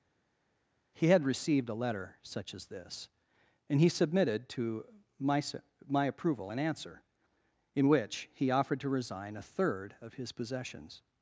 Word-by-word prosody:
He 165 Hz, -, +3 dB
had 185 Hz, -6 st, +8 dB
received 135 Hz, -1 st, +1 dB
a 110 Hz, -, -4 dB
letter 115 Hz, -5 st, -4 dB
such -, -, -9 dB
as -, -, -12 dB
this; -, -, -11 dB, 0.6 s
and 145 Hz, 0 st, +4 dB
he 175 Hz, -, +9 dB
submitted 170 Hz, -, +2 dB
to 115 Hz, -3 st, -4 dB, 0.3 s
my 145 Hz, +1 st, +2 dB, 0.5 s
my 140 Hz, 0 st, +3 dB
approval 130 Hz, -, -2 dB
an -, -, -5 dB
answer, 155 Hz, 0 st, -3 dB, 0.7 s
in 140 Hz, 0 st, +5 dB
which 150 Hz, -2 st, +3 dB
he 135 Hz, -3 st, 0 dB
offered 140 Hz, +2 st, +2 dB
to 140 Hz, -, -3 dB
resign 105 Hz, -6 st, -4 dB
a 100 Hz, -, -10 dB
third 100 Hz, -, -2 dB
of 115 Hz, -, -14 dB
his 125 Hz, -4 st, -7 dB
possessions. 125 Hz, +1 st, -8 dB
135 Hz, 150 wpm, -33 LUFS, 115-145 Hz, 0.7 s, he